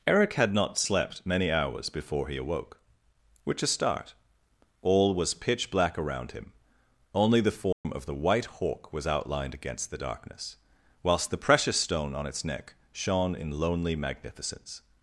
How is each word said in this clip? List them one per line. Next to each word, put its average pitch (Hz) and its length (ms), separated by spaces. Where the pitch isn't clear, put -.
Eric 202 260
had 113 200
not 101 240
slept - 480
many 90 260
hours 69 380
before 71 380
he 69 100
awoke 69 440
which 143 200
a 143 40
start. - 460
All 98 320
was 87 200
pitch - 380
black 90 260
around 67 340
him, - 220
only 110 280
the 104 100
form - 420
of 69 120
the 71 100
white 92 300
hawk - 480
was 78 140
outlined 71 460
against 64 380
the - 60
darkness, - 640
whilst - 280
the 90 60
precious 139 420
stone 73 360
on 73 120
its - 180
neck - 300
shone 92 440
in 76 240
lonely 85 360
magnificence. - 840